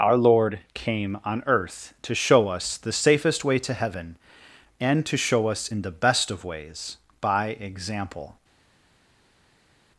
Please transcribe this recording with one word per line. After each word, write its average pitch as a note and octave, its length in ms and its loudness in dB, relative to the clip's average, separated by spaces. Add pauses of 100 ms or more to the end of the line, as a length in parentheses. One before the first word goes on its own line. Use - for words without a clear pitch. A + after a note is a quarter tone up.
Our G#2+ 160 4
Lord A2+ 400 6 (160)
came G2+ 500 -4
on A2 220 -4
earth G#2+ 560 -2
to - 140 -4
show A#2 320 6
us F2+ 340 -6
the A2+ 100 -6
safest D3 540 2
way C3+ 140 2
to B2+ 160 -4
heaven, F2+ 400 -6 (640)
and C#3+ 260 2
to - 100 -2
show A#2 320 2
us G#2+ 220 -4
in G#2+ 120 -4
the F#2+ 100 -6
best A#2+ 400 2
of F#2 140 -8
ways, D#2+ 500 -12 (260)
by G#2+ 380 0
example. F#2+ 800 -10 (1600)